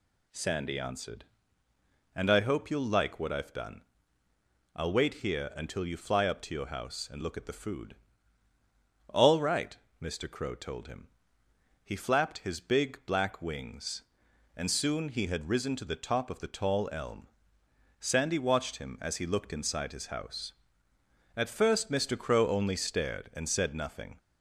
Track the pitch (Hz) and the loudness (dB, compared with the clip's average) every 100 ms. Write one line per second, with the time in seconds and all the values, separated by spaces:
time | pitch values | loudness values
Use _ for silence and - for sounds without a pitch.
0 | _ _ _ - 95 78 69 67 64 64 | _ _ _ -4 0 0 0 -4 -4 -6
1 | - 57 - _ _ _ _ _ _ _ | -10 -12 -16 _ _ _ _ _ _ _
2 | _ - 95 104 110 147 - 147 123 104 | _ -2 6 6 6 0 0 -2 2 4
3 | 71 - 80 71 - 64 55 - _ _ | 2 -2 -2 -2 -4 -10 -10 -12 _ _
4 | _ _ _ _ _ _ _ 78 85 104 | _ _ _ _ _ _ _ -4 2 4
5 | 147 - 107 76 69 - 82 98 87 82 | 2 0 -2 0 -2 -6 -6 -4 -4 -6
6 | - 101 98 82 - 78 69 71 60 - | 0 2 4 0 -4 -6 -4 -6 -8 -8
7 | - 71 80 - - - 107 80 53 - | -8 -6 -4 -4 -10 -8 -8 -8 -10 -16
8 | _ _ _ _ _ _ _ _ _ _ | _ _ _ _ _ _ _ _ _ _
9 | - - 131 165 147 165 - - _ _ | -4 8 8 8 2 0 -4 -12 _ _
10 | 80 - 78 - 73 64 - 64 - 50 | -8 -6 -10 -6 -6 -6 -8 -8 -10 -16
11 | - _ _ _ _ _ _ _ _ 98 | -18 _ _ _ _ _ _ _ _ -6
12 | - 131 156 - 98 82 - 131 139 - | 2 4 4 -2 -6 -6 2 2 2 -6
13 | - 95 98 - 85 71 62 - - - | 0 2 2 -2 -6 -4 -8 -10 -10 -10
14 | _ _ _ _ _ - 90 - 143 151 | _ _ _ _ _ -4 0 2 2 0
15 | 156 120 92 90 76 123 131 131 - 117 | -2 -2 0 -2 0 0 0 -4 -4 -6
16 | - 123 127 - - - 98 98 101 80 | 0 0 0 -8 -8 -2 2 2 0 -4
17 | 64 53 - _ _ _ _ _ _ _ | -6 -10 -18 _ _ _ _ _ _ _
18 | - 131 151 165 127 127 - - 65 64 | 2 2 2 0 4 2 2 -8 -10 -6
19 | 82 - 87 98 - 78 73 78 69 65 | -6 -4 0 0 -2 -4 -2 -2 -4 -8
20 | - 58 - - - _ _ _ _ _ | -8 -8 -8 -10 -12 _ _ _ _ _
21 | _ _ _ - 117 - 220 214 - 139 | _ _ _ -4 -4 4 4 4 2 -2
22 | - 120 - 117 113 101 98 95 - - | 0 -2 4 6 6 4 2 0 0 0
23 | 71 52 - - 82 - 85 78 76 - | 0 -4 -8 -6 -2 2 2 0 -6 -8
24 | 50 76 _ _ | -12 -14 _ _